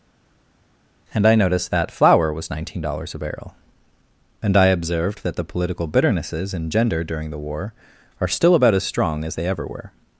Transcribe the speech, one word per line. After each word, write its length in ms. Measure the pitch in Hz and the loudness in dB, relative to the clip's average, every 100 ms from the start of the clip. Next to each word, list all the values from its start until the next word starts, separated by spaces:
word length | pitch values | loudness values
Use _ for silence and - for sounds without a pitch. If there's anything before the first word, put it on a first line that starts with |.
| _ _ _ _ _ _ _ _ _ _ _ | _ _ _ _ _ _ _ _ _ _ _
And 140 | 110 107 | 2 4
I 80 | |
noticed 360 | 110 92 90 - | 6 4 0 0
that 200 | 87 - | -2 -2
flour 420 | - 156 127 80 | 2 4 4 2
was 160 | 78 - | -2 -6
nineteen 320 | 78 80 90 | -8 -6 -6
dollars 340 | 76 76 80 | -6 -6 -8
a 40 | - | -8
barrel. 360 | 76 - - _ _ _ _ _ _ _ _ _ | -8 -8 -12 _ _ _ _ _ _ _ _ _
And 140 | 107 | 2
I 120 | 98 95 | 4 6
observed 560 | 90 80 85 87 104 | 4 0 -2 -2 -2
that 120 | 90 | -6
the 80 | - | -4
political 440 | 85 90 87 87 80 | -4 -2 -2 -2 0
bitternesses 680 | 120 151 92 - 80 95 | 0 2 0 -2 -6 -4
engendered 540 | 92 82 104 117 82 82 | -4 -2 0 0 0 -2
during 240 | 80 78 | -6 -6
the 80 | 76 | -8
war 340 | 73 76 101 _ _ _ _ _ | -6 -6 -8 _ _ _ _ _
are 60 | 92 | -4
still 280 | - 170 | 2 4
about 200 | 170 123 | 6 4
as 80 | 95 | 4
strong 400 | - - 92 78 | -2 -2 -2 -2
as 140 | 80 82 | -4 -4
they 120 | 85 | -4
ever 180 | 92 - | -4 -6
were. 260 | - 101 _ _ | -10 -14 _ _